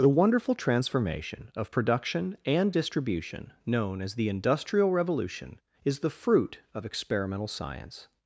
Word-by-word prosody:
The 135 - +9
wonderful 225 - +5
transformation 125 - -1
of - - -6
production 130 - 0
and 180 +9 +3
distribution 150 - -2
known 100 -5 -1
as 95 +1 -5
the 115 -2 -1
industrial 140 - +2
revolution 175 - -1 0.3
is 140 0 0
the 160 - 0
fruit - - +2 0.2
of - - -7
experimental 100 +1 -3
science. 105 - -9
135 Hz, 130 wpm, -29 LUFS, 105-175 Hz, 0.3 s, The